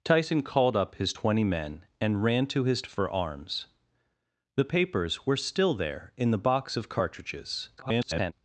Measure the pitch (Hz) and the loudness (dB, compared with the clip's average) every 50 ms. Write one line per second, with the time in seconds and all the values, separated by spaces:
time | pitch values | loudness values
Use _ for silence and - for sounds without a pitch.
0 | _ - 165 165 156 - 165 151 135 - - 139 127 127 110 104 92 - - - | _ 4 2 2 4 2 0 0 0 2 2 4 4 4 4 2 0 0 -2 -4
1 | 98 90 - - - 110 107 110 110 101 87 82 76 73 73 80 - _ _ _ | -4 -4 -2 0 0 2 4 4 2 2 0 0 -2 -6 -8 -12 -16 _ _ _
2 | 110 107 104 101 107 113 117 123 135 135 - 143 123 127 127 113 - - - - | 0 0 2 2 2 2 2 2 0 0 0 0 2 2 0 0 -4 -6 -2 -2
3 | 98 - - 95 87 78 73 71 76 - - - - _ _ _ _ _ _ _ | -2 0 0 -2 -2 -2 -4 -10 -10 -8 -10 -10 -10 _ _ _ _ _ _ _
4 | _ _ _ _ _ _ _ _ _ _ _ - 135 139 - 175 180 180 - 101 | _ _ _ _ _ _ _ _ _ _ _ -2 0 2 2 0 0 0 0 -2
5 | 85 82 - - - 135 139 131 - - - - 190 185 143 98 85 76 71 76 | -2 -2 -4 -4 -2 -2 -2 0 -2 -4 0 2 2 2 2 0 -2 -4 -4 -8
6 | - - _ - 123 120 110 101 - 127 127 135 131 - - 120 104 - - - | -12 -16 _ 0 2 2 2 4 2 2 2 2 -2 -4 -6 -6 -6 -4 -2 -2
7 | 95 85 - - - - - - - - - - - - _ - - - 113 120 | -2 -2 -4 -10 -12 -12 -12 -10 -10 -10 -10 -10 -10 -14 _ -12 -4 0 0 0
8 | 120 - - - 98 87 - _ | 0 0 -2 -2 -2 -2 -2 _